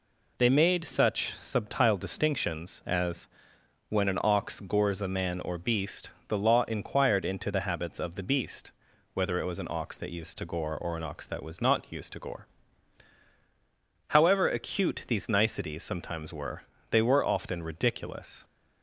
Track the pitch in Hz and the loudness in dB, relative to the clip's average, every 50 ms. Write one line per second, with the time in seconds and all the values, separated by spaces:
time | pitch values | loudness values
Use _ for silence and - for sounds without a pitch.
0 | _ _ _ _ _ _ _ _ 123 123 131 143 160 175 180 175 160 - - - | _ _ _ _ _ _ _ _ 4 6 8 8 6 6 4 0 -2 -2 2 4
1 | 127 113 - - - - - - - - - 123 107 - - - 127 117 104 90 | 4 4 4 0 -6 -6 -8 -10 -12 -2 -2 -2 -2 -2 2 4 4 4 4 2
2 | 98 92 - - 151 156 147 - - 95 80 78 85 87 - - _ - 92 90 | -2 -6 -2 0 0 0 2 0 -2 -2 -2 -4 -8 -10 -12 -10 _ 0 0 2
3 | 90 87 85 85 - _ _ - - _ - _ _ _ _ _ _ _ 107 104 | 2 0 -2 -4 -10 _ _ -20 -20 _ -20 _ _ _ _ _ _ _ 0 2
4 | 101 98 92 - - 104 104 101 - - - - 101 90 - 104 104 101 98 95 | 2 2 0 2 4 4 4 4 2 0 -6 -6 -4 0 2 4 4 4 2 0
5 | 101 92 95 95 92 90 90 90 - - 90 85 87 120 113 101 95 - - - | -2 -2 0 0 0 0 -2 -2 -2 -4 -4 -2 0 0 0 0 -2 -4 -6 -10
6 | - - - - _ - 110 98 101 110 117 120 - - 113 107 101 - - 139 | -12 -14 -20 -20 _ -4 -2 2 4 6 6 4 4 2 -2 -4 -4 0 2 2
7 | 139 127 104 98 80 87 98 95 - - 90 95 87 98 87 82 87 85 - - | 4 4 2 2 0 0 -4 -2 -4 -2 -2 -2 -2 -2 -2 -2 -4 -6 -4 -4
8 | 78 85 90 - 92 104 139 143 87 - - - - - _ _ _ _ _ _ | -6 -4 -4 -6 -4 -2 -2 -2 -2 -6 -10 -12 -14 -16 _ _ _ _ _ _
9 | _ _ _ 98 92 90 90 90 80 90 87 95 92 - - 82 78 - - - | _ _ _ -2 -2 0 0 -2 -2 -2 -4 -4 -4 -4 -4 -4 -4 -6 -8 -8
10 | - - 85 85 82 - - - 90 82 87 85 80 78 78 - - 87 85 82 | -8 -6 -6 -8 -8 -10 -8 -8 -6 -4 -2 -2 -2 -2 -4 -4 -4 -4 -4 -4
11 | 80 76 76 - - - - 80 - 80 80 - 117 127 135 - - - 85 78 | -4 -6 -6 -10 -8 -8 -8 -8 -6 -10 -6 0 2 2 2 0 -2 -8 -10 -10
12 | 67 - - 85 - 71 - - - _ _ _ _ _ _ _ _ _ _ _ | -10 -10 -12 -10 -8 -8 -10 -10 -14 _ _ _ _ _ _ _ _ _ _ _
13 | - _ _ _ _ _ _ _ _ _ _ _ _ _ _ _ _ _ _ _ | -20 _ _ _ _ _ _ _ _ _ _ _ _ _ _ _ _ _ _ _
14 | _ _ - 151 160 175 196 196 180 151 - 117 - - - - 196 160 - - | _ _ 4 6 6 6 4 2 2 0 0 -2 -4 -6 -2 0 0 0 -2 -4
15 | - - 120 101 - - 107 101 110 110 - - 95 82 73 78 - - 101 87 | -4 -4 -4 -2 0 0 2 2 2 2 0 -4 -6 -6 -6 -6 -6 -4 -4 -6
16 | - - 87 80 78 76 80 76 71 62 60 - - _ _ _ _ _ - 113 | -4 -6 -6 -6 -6 -8 -6 -6 -6 -6 -6 -8 -12 _ _ _ _ _ 2 2
17 | 113 120 135 143 - 80 101 95 - - 90 85 82 80 80 - - 123 - - | 4 4 4 2 4 2 0 0 0 -4 -4 -4 -4 -6 -2 0 0 0 0 0
18 | - 78 78 76 - - - - - _ _ _ _ _ _ _ | -10 -8 -10 -10 -12 -12 -14 -14 -16 _ _ _ _ _ _ _